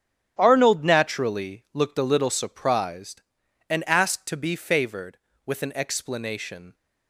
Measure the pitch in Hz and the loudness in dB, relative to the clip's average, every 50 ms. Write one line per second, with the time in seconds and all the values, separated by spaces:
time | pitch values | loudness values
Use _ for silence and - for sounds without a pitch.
0 | _ _ _ _ _ _ _ - 185 233 262 262 247 233 214 156 147 170 165 156 | _ _ _ _ _ _ _ 4 6 6 6 8 6 6 4 4 2 4 4 4
1 | 156 - - - 131 113 104 104 98 95 98 110 _ _ _ 143 147 139 _ 147 | 4 2 -2 -4 -4 -2 -2 -4 -6 -8 -12 -16 _ _ _ -4 -4 -2 _ -4
2 | 135 127 143 143 139 127 - - - 101 _ - - 135 123 113 98 90 85 90 | 0 2 2 0 0 0 -2 -4 -6 -8 _ -4 0 0 0 0 -2 -4 -10 -14
3 | 101 - - _ _ _ _ _ _ _ _ _ _ _ 160 160 - - 160 175 | -16 -18 -20 _ _ _ _ _ _ _ _ _ _ _ -6 -6 0 2 2 2
4 | 190 185 - - _ - 165 147 135 170 175 165 - - 175 151 127 113 107 98 | 2 0 -2 -8 _ -10 -8 -6 -4 -6 -6 -6 -2 -2 0 0 0 -2 -6 -12
5 | 90 92 _ _ _ _ _ _ _ - 139 - 143 139 139 131 139 - - - | -12 -12 _ _ _ _ _ _ _ -8 -6 -6 -6 -6 -6 -6 -6 -6 -6 -8
6 | - - 123 117 113 110 110 104 - - 95 87 90 90 _ _ _ _ _ _ | -6 -8 -10 -8 -6 -8 -8 -8 -10 -14 -14 -16 -18 -20 _ _ _ _ _ _
7 | _ | _